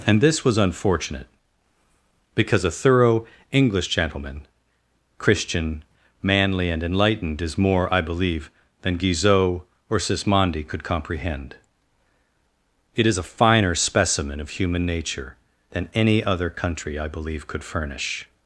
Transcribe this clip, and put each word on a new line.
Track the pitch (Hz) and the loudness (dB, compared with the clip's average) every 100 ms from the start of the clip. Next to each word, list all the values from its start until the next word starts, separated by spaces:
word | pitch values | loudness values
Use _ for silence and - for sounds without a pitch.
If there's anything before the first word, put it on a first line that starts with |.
And | - 104 | 2 4
this | 147 156 | 4 2
was | 135 107 | 0 2
unfortunate, | 98 87 104 85 - 67 - _ _ _ _ _ _ _ _ _ _ | 2 0 -2 -2 -4 -10 -12 _ _ _ _ _ _ _ _ _ _
because | - 104 104 | -2 2 2
'a | 85 | 2
thorough | - 139 127 120 113 - - _ | 2 4 6 4 2 -2 -20 _
English | 139 135 98 82 | 2 2 2 -2
gentleman | - 80 73 69 67 - _ _ _ _ _ _ _ | -2 -2 -4 -10 -12 -16 _ _ _ _ _ _ _
Christian, | - 104 - 87 80 78 - _ _ _ | 2 2 0 -4 -4 -6 -12 _ _ _
manly, | 95 98 98 95 90 | 0 2 2 0 -2
and | 82 | -2
enlightened | 85 92 104 110 82 78 | -2 2 2 0 -4 -4
is | 85 | -4
more, | - 95 95 87 | 0 2 2 2
I | 92 | 0
believe, | 85 85 92 80 - _ _ _ | 0 -2 -2 -2 -8 _ _ _
than | 95 87 | -4 0
Guizot | 95 82 101 98 92 87 - _ _ | 0 2 4 4 2 -2 -10 _ _
or | 107 | -4
Sismondi | - 95 - 98 95 78 | -2 -2 2 2 2 -2
could | 76 - | -8 -10
comprehend; | - 85 - 82 87 69 67 - _ _ _ _ _ _ _ _ _ _ _ _ _ - | -4 -6 -4 -6 -6 -6 -10 -18 _ _ _ _ _ _ _ _ _ _ _ _ _ 0
it | 110 | 2
is | 95 | 2
a | 85 | -6
finer | - 113 113 95 | 2 6 6 4
specimen | 82 - - 87 - 71 71 | 0 0 2 2 0 -4 -8
of | 73 | -10
human | - 92 87 87 | -4 -2 0 -2
nature | 85 82 - - - _ _ _ | -4 -6 -10 -12 -18 _ _ _
than | 90 90 | -8 -4
any | 113 110 107 | 2 2 2
other | 101 90 85 | 0 -2 -2
country, | - 87 82 78 73 | -4 -6 -4 -8 -8
I | 78 | -8
believe, | 78 78 76 - | -8 -8 -8 -8
could | 90 | -12
furnish'. | - 82 73 67 - - - _ | -6 -6 -6 -8 -8 -8 -12 _